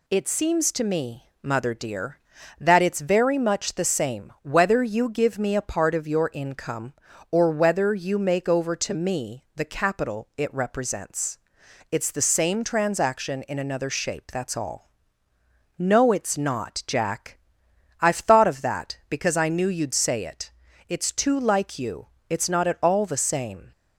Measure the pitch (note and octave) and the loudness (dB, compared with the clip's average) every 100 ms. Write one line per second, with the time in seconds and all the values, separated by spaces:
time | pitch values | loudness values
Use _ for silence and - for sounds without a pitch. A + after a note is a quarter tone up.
0 | _ F#3+ - - D#4+ E4+ D4+ - A3 F3+ | _ -2 -2 -2 0 0 0 -2 -2 -2
1 | B2 A#2 _ _ C#3 C3+ B2 A#2 A2+ G2 | -4 -10 _ _ -2 0 0 -4 -6 -6
2 | A#2+ - _ - - - D#3 F3 F3 - | -6 -10 _ -20 -20 -2 6 6 6 0
3 | D3 G#3 B3 C#4 A3+ G3+ - - F3 - | 2 4 4 2 0 0 -4 -4 -2 0
4 | D3 A2 - - C#3 D#3 F3+ A#3 B3 G#3+ | -2 -4 -12 -16 2 4 6 4 2 0
5 | B3 A3 A3+ G#3+ G#3 G3+ - F3 D#3+ E3 | -2 2 0 2 -2 -2 -2 0 2 2
6 | D3+ D#3 D#3+ D3 C#3 C3+ - A2+ A#2 _ | -2 0 0 -4 -8 -8 -10 -10 -10 _
7 | _ - - E3 E3+ D3+ E3 E3+ G3+ G#3 | _ -20 -2 4 4 4 2 4 0 -2
8 | F3 G3+ G3 F3+ - E3+ E3 E3+ - D#3+ | -2 -2 0 0 2 0 0 -4 -4 -2
9 | F3+ F3 A2 B2 _ - D3+ - G3 - | -2 -2 -6 -14 _ -12 -10 -2 -4 -2
10 | C3+ G#2 - - C#3+ C3+ A#2+ - B2+ G#2+ | -6 -6 -10 -6 -6 -4 -4 -4 -6 -8
11 | F#2 - - - _ _ _ - _ D#3+ | -10 -8 -10 -10 _ _ _ -20 _ -4
12 | - D3 - - E3 G#3 A#3 A3+ G#3 F#3+ | -4 -2 0 0 0 -2 -2 -2 -2 0
13 | C3+ C3 - C3+ - C#3+ C#3 C3+ C3+ - | -2 -2 -8 -8 -6 -6 -6 -6 -6 -4
14 | - F#2 - B2+ B2 A#2 G2 - _ _ | -6 -8 -10 -10 -8 -8 -8 -10 _ _
15 | _ _ _ _ _ _ _ - F#3 G#3+ | _ _ _ _ _ _ _ -4 4 6
16 | B3+ F#3+ - D3 C#3+ A#2+ G2 - - B2+ | 6 2 -2 -2 -2 -2 -4 -10 -2 0
17 | G#2+ A2 - - _ _ _ _ _ _ | 0 -4 -10 -20 _ _ _ _ _ _
18 | E3+ E3+ - A3 G#3 C3+ C3+ G2 - - | 2 2 6 6 6 2 -4 -4 -8 -16
19 | _ D3 F3+ D#3+ D#3+ E3+ F#3+ F3 C#3+ - | _ -2 0 0 0 0 -2 -2 -2 -2
20 | - A#2 E2 - - _ _ _ _ F3 | -2 -2 -6 -12 -18 _ _ _ _ -6
21 | - - C#4+ C#4 A#3+ G3 G3 - A#2+ D#2 | -4 -2 0 0 2 2 0 -6 -6 -8
22 | - _ _ E3 - F3 F3 E3 E3 G3 | -14 _ _ -4 0 0 0 2 2 2
23 | G3+ C#3 - D3 A#2+ F#2+ F2 _ _ | 0 -2 -2 -4 -6 -10 -18 _ _